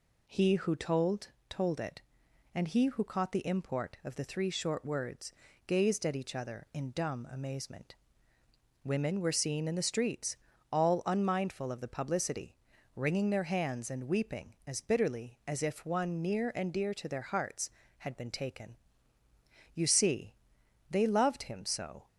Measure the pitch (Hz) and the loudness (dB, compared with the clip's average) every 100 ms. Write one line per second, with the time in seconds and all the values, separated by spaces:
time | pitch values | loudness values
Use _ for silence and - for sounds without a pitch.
0 | _ _ _ - 190 190 - 156 - 165 | _ _ _ 4 4 4 2 -2 2 4
1 | 170 202 - _ _ - 185 151 110 - | 4 0 -6 _ _ 0 0 0 -4 -8
2 | _ _ _ _ _ 175 170 226 262 - | _ _ _ _ _ -2 2 4 2 2
3 | 202 190 185 190 - 185 - 127 117 - | -2 0 0 -2 0 -2 0 -4 -4 -8
4 | 143 127 139 - 190 - 165 156 147 143 | -8 -6 -6 -2 -2 0 -2 -2 -2 -2
5 | 123 - - - - _ - 185 208 208 | -4 -8 -14 -16 -20 _ 0 4 4 4
6 | 160 135 127 131 120 110 - 147 135 123 | 0 -2 -4 -6 -6 -10 -8 -6 -4 -2
7 | 165 127 120 131 135 135 - - - - | -2 -2 -6 -6 -6 -6 -8 -12 -16 -20
8 | _ _ _ _ _ _ _ _ 135 139 | _ _ _ _ _ _ _ _ -2 0
9 | 143 196 170 160 156 151 160 170 175 - | 0 2 2 2 0 0 0 0 0 0
10 | 233 - - - _ _ _ 151 165 175 | 0 -2 -8 -8 _ _ _ 4 4 4
11 | 180 190 196 185 190 - 135 123 123 - | 2 2 2 2 -2 -4 -6 -4 -6 -4
12 | 139 180 - 113 85 _ _ - _ - | 0 0 0 -4 -8 _ _ -20 _ -2
13 | 139 185 208 202 160 185 156 123 117 131 | 2 2 2 2 2 0 0 -2 -4 -6
14 | 127 202 214 113 - - - 131 - 226 | 0 0 0 -6 -10 -16 -8 -8 0 2
15 | 185 120 123 - - 143 151 - 156 175 | 2 0 -10 -12 -6 -2 -2 -2 -4 -2
16 | 175 170 170 214 240 - 185 185 202 202 | 0 0 0 0 0 -2 -2 0 -2 -2
17 | 151 139 - 196 143 - - - - _ | -4 -6 -2 -2 -2 -6 -10 -10 -20 _
18 | 143 127 120 - 135 - 113 120 _ _ | -10 -6 -8 -4 -6 -6 -16 -16 _ _
19 | _ _ _ _ _ - - - 165 - | _ _ _ _ _ -20 -12 -2 4 6
20 | 196 113 110 _ _ _ _ _ _ 190 | 6 2 -6 _ _ _ _ _ _ 2
21 | 220 208 262 262 - 98 98 - 82 - | 4 6 4 2 -10 -8 -4 -4 -6 -10
22 | - | -18